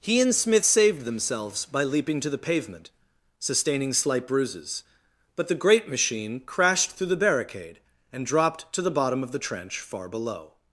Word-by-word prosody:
He 230 +4 +3
and 255 -1 +4
Smith 220 -2 +4
saved 210 - +6
themselves 110 -3 -4
by 140 0 -2
leaping 145 +1 -1
to 150 - -2
the 140 - -4
pavement, 135 - -4 0.5
sustaining 135 -3 0
slight 130 -1 +1
bruises, 135 -1 -3 0.5
but 175 0 -4
the 180 - +1
great 215 +6 +4
machine 120 -2 -1
crashed 185 +6 +3
through 185 0 -5
the 185 0 0
barricade 205 +2 -1 0.3
and 130 0 -7
dropped 160 +3 0
to 185 - -1
the 185 0 -1
bottom 130 -4 -1
of 125 - -14
the 145 - -3
trench 95 -6 -7
far 90 - -11
below. 110 -5 -8
145 Hz, 175 wpm, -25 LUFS, 125-180 Hz, 0.5 s, saved